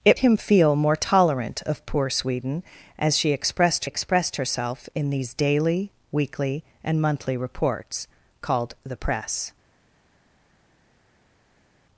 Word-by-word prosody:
It -, -, +8 dB
him 245 Hz, -4 st, +6 dB
feel 165 Hz, -9 st, +5 dB
more 150 Hz, +1 st, +3 dB
tolerant 155 Hz, -, +2 dB
of 155 Hz, -, -4 dB
poor 140 Hz, -3 st, -1 dB
Sweden, 130 Hz, +5 st, -1 dB, 0.3 s
as 155 Hz, -1 st, +3 dB
she 155 Hz, -, +3 dB
expressed 165 Hz, +4 st, +2 dB
expressed 175 Hz, +5 st, 0 dB
herself 125 Hz, -2 st, -3 dB
in 145 Hz, -3 st, -2 dB
these 130 Hz, -3 st, -3 dB
daily, 160 Hz, +7 st, +1 dB, 0.2 s
weekly, 145 Hz, 0 st, -2 dB, 0.2 s
and 160 Hz, 0 st, 0 dB
monthly 145 Hz, -4 st, -1 dB
reports, 125 Hz, 0 st, -3 dB, 0.3 s
called 120 Hz, -2 st, -2 dB
the 130 Hz, -2 st, -9 dB
Press. -, -, -3 dB
145 Hz, 115 wpm, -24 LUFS, 130-160 Hz, 0.3 s, It